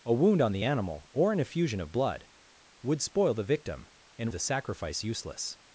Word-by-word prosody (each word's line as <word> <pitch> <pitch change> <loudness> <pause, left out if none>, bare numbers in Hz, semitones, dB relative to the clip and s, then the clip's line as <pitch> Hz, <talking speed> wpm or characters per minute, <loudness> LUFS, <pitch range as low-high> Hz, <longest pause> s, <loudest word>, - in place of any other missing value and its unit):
A 115 0 +3
wound 185 - +6
on 115 - +4
the 100 +2 -1
animal 90 - -1
or 210 +4 +4
an 180 - +2
effusion 150 - -1
of 80 -3 -8
blood, - - -1 0.5
would 145 +4 0
spoil 200 +3 +3
the 110 -1 -3
victim, 145 - -3 0.3
and 115 0 -3
the 115 - -5
sacrifice - - -2
useless. 110 +1 -5
120 Hz, 190 wpm, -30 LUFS, 100-155 Hz, 0.5 s, wound